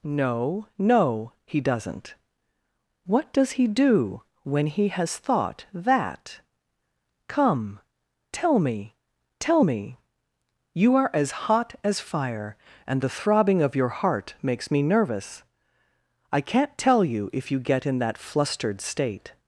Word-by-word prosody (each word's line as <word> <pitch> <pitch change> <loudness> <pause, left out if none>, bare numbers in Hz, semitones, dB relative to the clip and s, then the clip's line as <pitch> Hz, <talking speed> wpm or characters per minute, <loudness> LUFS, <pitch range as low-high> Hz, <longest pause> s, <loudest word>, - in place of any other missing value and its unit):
'No, 145 - -2
no, 180 - +3
he 150 - -2
doesn't 125 -5 -4 0.9
What 235 - 0
does 270 -1 +3
he 255 -2 +2
do 210 - +2 0.2
when 145 +2 0
he 205 +7 +1
has 175 -4 -3
thought 255 -4 -2
that 255 +9 -1 0.9
Come, 115 - +1 0.5
tell 320 -8 +2
me 115 - -3 0.5
tell 320 -2 +5
me!' 125 - 0 0.8
'You 230 +9 +5
are 270 0 +4
as 145 -3 +1
hot 225 +2 0
as 205 -1 0
fire, 115 - -6 0.3
and 130 0 -2
the 135 - 0
throbbing 210 - +3
of 140 -3 +1
your 130 -2 +2
heart 105 -4 -2
makes 125 -3 -3
me 145 -1 +2
nervous. 190 - 0 0.9
I 140 - +2
can't 280 - 0
tell 255 -5 +5
you 105 - -3
if 130 0 -6
you 135 - 0
get 130 +1 0
in 130 -2 0
that 115 -3 -2
flustered 120 -9 -2
state. - - -4
145 Hz, 135 wpm, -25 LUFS, -, 0.9 s, tell